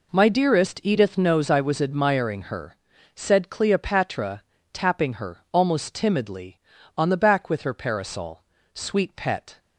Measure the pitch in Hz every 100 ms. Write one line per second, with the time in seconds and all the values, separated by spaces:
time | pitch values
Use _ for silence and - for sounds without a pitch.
0 | _ 185 214 220 277 196 190 - 202 208
1 | 208 - 180 160 147 143 139 143 139 143
2 | 143 139 117 101 90 95 78 _ _ _
3 | _ - - 196 180 - 220 190 - 196
4 | 185 - 101 101 _ _ _ - 185 180
5 | 147 113 98 87 _ 175 180 156 - -
6 | 220 165 107 95 92 _ _ _ - -
7 | 165 180 214 196 - 156 139 120 135 107
8 | 95 - 85 80 _ _ _ - - 202
9 | 185 - 139 98 - - _